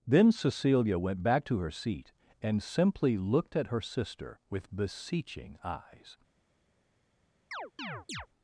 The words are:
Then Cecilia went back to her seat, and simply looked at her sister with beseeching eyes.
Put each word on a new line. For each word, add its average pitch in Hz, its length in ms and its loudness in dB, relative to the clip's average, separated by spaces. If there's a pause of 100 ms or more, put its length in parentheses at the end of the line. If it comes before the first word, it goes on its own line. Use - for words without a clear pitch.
Then 196 240 8
Cecilia 127 640 2
went 92 260 -2
back 117 220 2
to 110 140 0
her 80 120 -4
seat, - 400 -6 (300)
and 107 220 0
simply 156 540 2
looked 107 380 0
at 143 120 0
her 117 140 -2
sister - 580 -8 (100)
with 98 240 -8
beseeching 98 920 -6
eyes. - 540 -12 (2250)